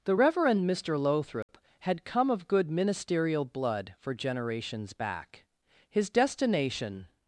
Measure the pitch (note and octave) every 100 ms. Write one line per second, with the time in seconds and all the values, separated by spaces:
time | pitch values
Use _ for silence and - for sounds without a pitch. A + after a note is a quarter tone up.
0 | - F#3+ C#4+ F4 D4+ G#3 F3+ F#3 - D3+
1 | C#3+ D3+ C#3+ A#2+ G#2+ - _ _ F3+ F3
2 | - A#3+ C4 A3+ - G3 D#3+ D#3+ G3 G3
3 | - E3+ D#3+ D3+ C3+ C3+ B2+ G#2 G2 -
4 | - B2 C3+ B2+ A#2 A2+ - A2 G#2 -
5 | A2 F2 - - _ _ _ _ _ G#3
6 | G3 A#3+ C#4 - B3+ F3 C3+ - A2 F#2+
7 | F2+ _